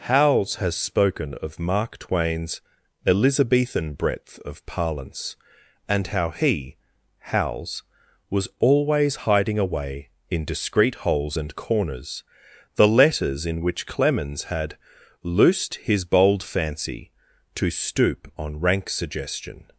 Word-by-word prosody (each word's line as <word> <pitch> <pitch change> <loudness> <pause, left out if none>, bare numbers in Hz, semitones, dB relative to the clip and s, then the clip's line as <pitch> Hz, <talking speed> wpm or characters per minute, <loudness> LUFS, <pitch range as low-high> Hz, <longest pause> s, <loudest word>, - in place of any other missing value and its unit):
Howells 140 -5 +4
has 90 -4 -2
spoken 85 -7 0
of 80 +1 -8
Mark 100 +6 -2
Twain's 80 -2 -2 0.5
"Elizabethan 125 - +3
breadth - - -4
of - - -12
parlance," 80 -6 -5 0.5
and 100 -2 0
how 85 -1 -1
he, 100 - 0 0.4
Howells, - - -3 0.4
was 100 -1 -1
always 145 -1 +3
hiding 105 +1 +3
away 70 -7 -3 0.2
in 80 -2 -1
discreet - - +1
holes 75 +2 0
and 75 -1 -5
corners 80 - -3 0.5
the 105 - +8
letters 110 - +4
in 80 0 -3
which 90 0 -2
Clemens 70 0 0
had - - -5 0.4
"loosed 130 - +3
his 100 -6 -1
bold 95 +2 +5
fancy 80 -4 -4 0.4
to - - 0
stoop - - 0
on 75 +1 -7
rank 95 +2 +2
suggestion." - - -5
90 Hz, 115 wpm, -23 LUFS, 80-110 Hz, 0.5 s, the